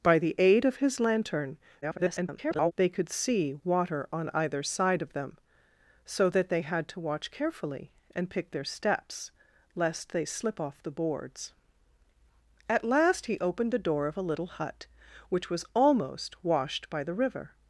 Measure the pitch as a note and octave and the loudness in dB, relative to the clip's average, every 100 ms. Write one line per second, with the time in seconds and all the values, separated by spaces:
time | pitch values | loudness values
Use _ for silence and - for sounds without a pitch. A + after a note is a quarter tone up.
0 | F3 E3 D#3+ - F#3 G#3+ C4+ - C#4 B3+ | 6 6 4 4 6 8 4 2 -2 2
1 | A3+ A3 G#3+ D#3 C#3 D3+ - - D3+ - | 0 0 0 -4 -4 -10 -20 -10 -8 0
2 | F3+ F3 F3 - D4+ - E3 - F3+ F3+ | 0 0 -6 -4 -4 2 0 2 0 2
3 | E3 - - A#3 D3 C#3+ F3 F3+ F3+ D3 | -4 -2 0 2 0 -2 0 0 0 -4
4 | - D#3+ D#3 D#3 D#3 C#3+ C#3+ - F#3 F3+ | -4 -6 -2 -2 -2 -2 -4 0 2 2
5 | D#3 C#3+ C#3 - _ _ _ _ _ _ | -2 -6 -8 -12 _ _ _ _ _ _
6 | - - F#3 F#3+ F3+ E3+ D#3 E3+ D#3 - | -12 2 4 4 2 -2 0 -4 -4 -6
7 | E3 D3+ - - D#4 - D3+ C3+ - _ | -4 -4 -6 -4 -4 -2 -8 -8 -12 _
8 | _ - F3+ F#3+ E3+ D3+ - - G#3+ F#3 | _ -6 -2 -4 -4 -6 -6 -4 -2 -2
9 | - - - _ _ _ _ - E3 E3 | -4 -14 -14 _ _ _ _ -2 -2 -2
10 | - F3 D3+ - A3+ G#3+ D3 - E3+ D3+ | -4 -4 -4 -4 -4 -4 -8 -6 -10 -4
11 | E3 C#3+ C3 - - _ _ _ _ _ | -2 -2 -6 -14 -16 _ _ _ _ _
12 | _ _ _ _ _ _ - A3+ A3+ C4+ | _ _ _ _ _ _ -2 0 2 4
13 | E4 F4+ - G#3 F3+ E3+ A#3 A#3+ F3 D3 | 4 2 -2 -2 0 0 0 0 0 0
14 | D3 D3+ F#3 D3+ F3+ - D#3 - - - | 0 -2 -2 -2 -4 -6 -8 -8 -20 -20
15 | - - - F3+ - F3 - A3+ C#4+ B3+ | -20 -20 -4 -4 -2 -6 -2 4 6 6
16 | C#3 C3+ - - F3 D#3 C3 - - D#3 | 0 -6 -12 -6 0 2 0 -6 -6 -6
17 | C#3+ F#3 C4 - C#3+ _ | -4 -2 -2 -2 -12 _